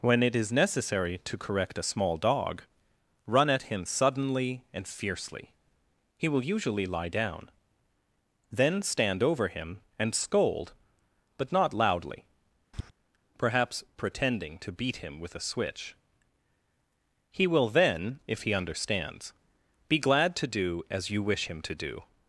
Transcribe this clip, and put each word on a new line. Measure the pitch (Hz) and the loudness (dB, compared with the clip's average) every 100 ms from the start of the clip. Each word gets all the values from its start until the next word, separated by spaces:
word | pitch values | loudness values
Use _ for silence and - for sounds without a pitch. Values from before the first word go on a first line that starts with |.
When | 123 120 | 6 6
it | 123 | 6
is | 117 107 | 2 2
necessary | 123 190 139 - 101 87 90 | 2 2 2 0 0 0 -2
to | - 107 | -6 -8
correct | - 98 92 - | -2 0 0 -2
a | |
small | - - 95 82 | -4 0 0 2
dog, | 110 135 85 80 - _ _ _ _ _ - | 2 2 -2 -6 -14 _ _ _ _ _ 2
run | 123 147 | 4 6
at | 131 - | 2 0
him | 101 | -4
suddenly | 85 - 135 135 135 131 127 123 _ | -4 2 2 2 -2 -2 -4 -6 _
and | - 101 | -10 -10
fiercely; | - 101 87 - - - _ _ _ _ _ _ _ | -6 -4 -4 -8 -14 -16 _ _ _ _ _ _ _
he | 160 | 0
will | 139 | 0
usually | 127 214 139 104 92 | 0 -2 0 0 0
lie | 85 87 | -2 -2
down; | 95 110 80 107 _ _ _ _ _ _ _ _ _ _ | -2 -2 -4 -14 _ _ _ _ _ _ _ _ _ _
then | 107 139 196 | 2 2 2
stand | - - 107 92 | -2 0 2 2
over | 131 151 98 | 2 2 -2
him | - 82 95 _ - | -2 -10 -12 _ -4
and | 110 - | -2 -2
scold, | - 202 156 - - - _ _ _ _ _ - | 0 2 2 0 -8 -14 _ _ _ _ _ -8
but | 131 | -2
not | 185 175 | 2 2
loudly, | 104 110 87 73 - _ _ _ _ _ - - _ _ _ _ - | 2 2 2 -4 -14 _ _ _ _ _ -12 -12 _ _ _ _ -2
perhaps | 123 123 120 - - - | 2 2 0 -4 -12 -6
pretending | 101 - 131 117 80 80 | -6 -2 -2 -2 -6 -10
to | - | -12
beat | 87 123 - | -6 -6 -6
him | 82 80 | -10 -10
with | 85 | -10
a | - | -8
switch. | - - 90 - - - _ _ _ _ _ _ _ _ _ _ _ _ _ | -6 -4 -4 -6 -16 -16 _ _ _ _ _ _ _ _ _ _ _ _ _
He | - 185 | 0 4
will | 165 117 | 4 6
then, | 131 175 82 98 135 - | 6 4 2 -4 -8 -6
if | 107 | -4
he | - | 0
understands, | 101 87 - - 101 73 - - _ _ _ _ _ _ | 0 0 -6 -2 -2 -2 -10 -18 _ _ _ _ _ _
be | 156 | 2
glad | 135 139 175 175 | 4 4 2 0
to | 135 | -4
do | 107 90 85 - | 0 0 -2 -4
as | 95 90 | -6 -2
you | 104 | -2
wish | 101 95 - | 0 -2 -2
him | 82 | -8
to | - | -8
do. | 76 73 55 - _ | -8 -6 -8 -16 _